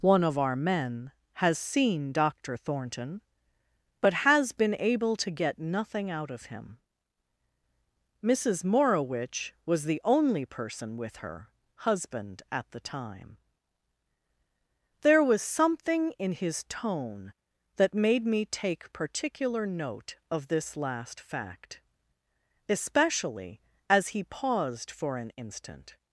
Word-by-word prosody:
One 190 Hz, -1 st, +7 dB
of 160 Hz, -3 st, +2 dB
our 135 Hz, -2 st, +1 dB
men 135 Hz, -5 st, -2 dB, 0.2 s
has 170 Hz, -4 st, +2 dB
seen 195 Hz, -, +1 dB
Doctor 145 Hz, -4 st, 0 dB
Thornton, 135 Hz, -, -6 dB, 0.8 s
but 200 Hz, -3 st, +6 dB
has 280 Hz, -, +6 dB
been 215 Hz, -2 st, +2 dB
able 225 Hz, +1 st, +2 dB
to 205 Hz, -, -1 dB
get 155 Hz, -4 st, -2 dB
nothing 200 Hz, +4 st, -3 dB
out 155 Hz, -4 st, -6 dB
of 120 Hz, -3 st, -11 dB
him. 110 Hz, -2 st, -15 dB, 1.4 s
Missus 230 Hz, -6 st, +2 dB
Morowitch 150 Hz, -, +2 dB
was 165 Hz, -2 st, +1 dB
the 155 Hz, 0 st, -1 dB
only 250 Hz, -, +4 dB
person 115 Hz, -2 st, -9 dB
with 115 Hz, -2 st, -9 dB
her, -, -, -12 dB, 0.3 s
husband 120 Hz, -, -3 dB
at -, -, -5 dB
the -, -, -11 dB
time." -, -, -11 dB, 1.6 s
There 305 Hz, +1 st, +8 dB
was 230 Hz, -7 st, +4 dB
something 325 Hz, 0 st, +2 dB
in 190 Hz, -1 st, -1 dB
his 170 Hz, -2 st, -4 dB
tone 115 Hz, -, -6 dB, 0.4 s
that 195 Hz, 0 st, +4 dB
made 225 Hz, +3 st, +4 dB
me 215 Hz, -2 st, +1 dB
take 185 Hz, -5 st, -4 dB
particular 235 Hz, -, -3 dB
note 170 Hz, -, -7 dB
of 155 Hz, -4 st, -4 dB
this 160 Hz, -1 st, -2 dB
last 130 Hz, -5 st, -6 dB
fact, -, -, -10 dB, 0.9 s
especially 175 Hz, -, +1 dB, 0.3 s
as 200 Hz, -2 st, +6 dB
he 205 Hz, -4 st, -4 dB
paused 195 Hz, -, -3 dB
for 145 Hz, -5 st, -4 dB
an 115 Hz, -2 st, -9 dB
instant. 115 Hz, -5 st, -13 dB
170 Hz, 120 wpm, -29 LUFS, 130-220 Hz, 1.6 s, There